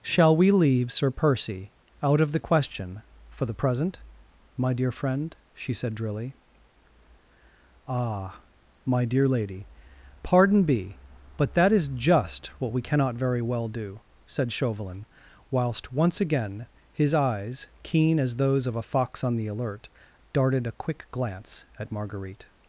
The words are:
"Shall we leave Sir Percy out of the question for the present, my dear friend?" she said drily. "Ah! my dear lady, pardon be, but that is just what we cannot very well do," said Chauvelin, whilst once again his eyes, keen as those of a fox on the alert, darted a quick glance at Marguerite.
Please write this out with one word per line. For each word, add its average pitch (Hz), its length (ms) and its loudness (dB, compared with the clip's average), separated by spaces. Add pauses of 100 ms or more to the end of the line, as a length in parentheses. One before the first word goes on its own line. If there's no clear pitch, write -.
"Shall 160 320 6
we 185 140 6
leave 135 420 4
Sir 135 200 0
Percy 110 600 -2 (300)
out 147 200 4
of 147 100 2
the 151 80 -2
question 104 640 -2 (260)
for - 160 -4
the 113 80 -6
present, 139 480 -2 (560)
my 127 160 0
dear 123 180 0
friend?" 139 460 -4 (160)
she - 200 -6
said 113 200 -4
drily. 110 420 -6 (1500)
"Ah! 110 540 -6 (420)
my 123 220 2
dear 131 220 2
lady, 104 400 -4 (560)
pardon 190 400 6
be, 104 340 0 (400)
but 143 160 0
that 185 180 4
is 185 160 2
just 127 600 0 (120)
what 113 140 -4
we 127 80 0
cannot 135 320 0
very 123 300 0
well 117 240 -2
do," 110 340 -8 (240)
said 123 280 -2
Chauvelin, 101 520 -4 (460)
whilst 123 400 -2
once 165 300 2
again 120 440 -2 (280)
his 147 200 2
eyes, 123 540 0 (160)
keen 160 380 2
as 123 140 0
those 135 300 2
of 117 120 -4
a 113 40 -4
fox - 400 -2
on 120 140 0
the 110 120 -2
alert, 107 420 -6 (420)
darted 131 340 2
a - 160 -8
quick - 300 -8
glance 110 540 -6 (120)
at - 140 -8
Marguerite. 101 560 -8 (200)